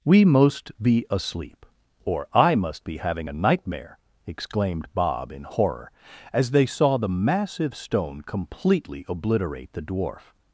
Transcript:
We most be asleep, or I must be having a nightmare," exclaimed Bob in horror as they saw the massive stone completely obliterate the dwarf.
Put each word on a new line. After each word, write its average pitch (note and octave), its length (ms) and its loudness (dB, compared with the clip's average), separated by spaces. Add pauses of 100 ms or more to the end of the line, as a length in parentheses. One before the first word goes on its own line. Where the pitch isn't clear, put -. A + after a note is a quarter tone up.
We G3+ 220 8
most C#3+ 460 4 (100)
be A#2 300 2
asleep, - 540 -6 (400)
or D#2 280 -4
I D3+ 220 6
must F2 280 -2
be D#2+ 140 -10
having E2 320 -4
a D2 60 -10
nightmare," F2 680 -2 (260)
exclaimed F2 680 -4
Bob C2+ 380 -2
in C#2+ 120 -14
horror D2 480 -4 (400)
as B2 200 0
they C#3 140 4
saw C3+ 320 0
the G#2+ 120 -2
massive D3 680 -2
stone D2+ 460 -4
completely F2+ 880 -2
obliterate F2 640 -4
the - 80 -8
dwarf. F2+ 520 -6 (200)